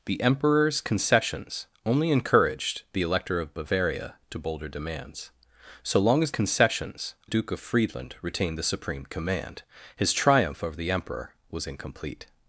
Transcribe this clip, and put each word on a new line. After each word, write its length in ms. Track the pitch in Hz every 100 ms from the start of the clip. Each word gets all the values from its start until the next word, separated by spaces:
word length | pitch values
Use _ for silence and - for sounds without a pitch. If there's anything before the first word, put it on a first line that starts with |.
The 160 | - 101
Emperor's 600 | 123 139 151 147 151 147
concessions 840 | - 101 - 117 - - - - - _
only 240 | 110 135 165
encouraged 760 | 139 - 117 80 78 - - _
the 100 | 98
Elector 360 | 85 92 - 90
of 140 | 78
Bavaria 640 | - 78 92 90 69 - - _
to 80 | 82
bolder 280 | 78 78 76
demands. 640 | 73 78 78 - - - _ _ _ - -
So 160 | - 104
long 240 | 101 139
as 80 | 156
concessions 880 | - 160 - 117 - - - - -
Duke 260 | - 113 110
of 80 | 90
Friedland 580 | - 120 110 - 64 -
retained 360 | 87 - 90 78
the 60 |
supreme 420 | - 95 - 71 69
command, 560 | - 85 92 - - _ - -
his 180 | - 98
triumph 500 | - - 139 85 69
over 120 | 85
the 160 | 76 82
Emperor 420 | 92 - 58 67 _ _
was 160 | 82
incomplete. 640 | - 69 - - 76 - - _